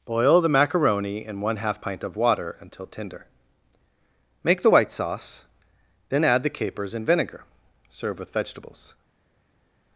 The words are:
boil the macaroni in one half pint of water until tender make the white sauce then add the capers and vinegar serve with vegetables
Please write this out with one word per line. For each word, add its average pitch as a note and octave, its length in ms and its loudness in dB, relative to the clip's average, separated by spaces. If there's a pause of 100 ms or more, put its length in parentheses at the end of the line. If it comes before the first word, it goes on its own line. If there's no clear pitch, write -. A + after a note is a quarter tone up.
boil B2+ 360 6
the E3 80 2
macaroni B2 760 2
in G#2 160 -8
one G#2+ 160 0
half G#2+ 240 -4
pint F#2+ 240 -6
of F#2 120 -8
water G2+ 440 0
until F#2 260 -14
tender G2 400 -12 (1160)
make F3+ 200 2
the A3+ 80 6
white - 240 6
sauce - 540 -6 (640)
then D3 140 0
add B2+ 200 4
the D3+ 80 -2
capers G2+ 420 -6
and A2 120 -6
vinegar D3 400 0 (440)
serve G2+ 300 -6
with F#2 120 -10
vegetables - 680 -8 (1000)